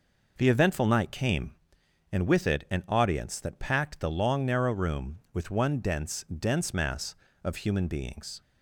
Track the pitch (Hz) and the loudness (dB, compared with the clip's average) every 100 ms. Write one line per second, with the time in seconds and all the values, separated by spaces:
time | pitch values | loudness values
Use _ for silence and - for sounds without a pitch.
0 | _ _ _ - 127 120 175 - 113 117 | _ _ _ 2 4 6 4 4 4 4
1 | 92 - 127 80 62 - _ _ _ _ | 2 -2 0 0 -2 -12 _ _ _ _
2 | _ 95 92 127 - 73 - 90 - 110 | _ -2 2 2 2 0 -2 -6 0 2
3 | 117 73 58 - - - - 135 147 - | 2 0 -4 -8 -8 -8 -2 -2 -2 -4
4 | 80 80 110 139 131 123 127 101 90 71 | -4 0 0 2 0 2 0 0 0 -2
5 | 65 78 _ 92 - 101 131 143 101 76 | -4 -10 _ -6 -2 0 0 0 0 -2
6 | 80 - - 80 107 139 - 92 73 65 | -4 -8 -8 -4 0 0 0 -2 -2 -2
7 | - - _ _ 95 - 107 98 87 71 | -8 -12 _ _ -6 -2 0 0 0 -2
8 | 62 - - - _ _ | -6 -10 -14 -16 _ _